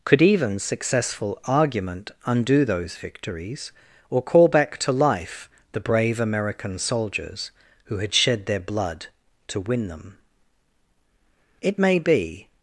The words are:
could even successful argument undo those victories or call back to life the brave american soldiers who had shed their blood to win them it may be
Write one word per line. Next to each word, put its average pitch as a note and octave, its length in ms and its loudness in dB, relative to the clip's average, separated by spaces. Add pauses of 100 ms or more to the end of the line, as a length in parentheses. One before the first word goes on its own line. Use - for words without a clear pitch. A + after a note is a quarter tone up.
could C#3+ 180 4
even D#3+ 380 4
successful - 840 -4
argument A2 640 -2 (140)
undo B2 400 2
those F2+ 300 -2
victories F#2 760 -12 (400)
or B2+ 120 0
call E3+ 260 8
back D3+ 300 2
to - 140 -2
life B2+ 560 0 (240)
the A2 80 -4
brave A2+ 400 0
american G#2 580 -4
soldiers G2+ 720 -6 (340)
who G#2+ 140 -6
had G#2 160 -4
shed A2 320 2
their G2+ 140 0
blood F#2 460 -4 (420)
to G2+ 120 -4
win A2 280 -2
them E2 300 -14 (1400)
it G3 200 -2
may F#3+ 220 4
be G2+ 480 0 (160)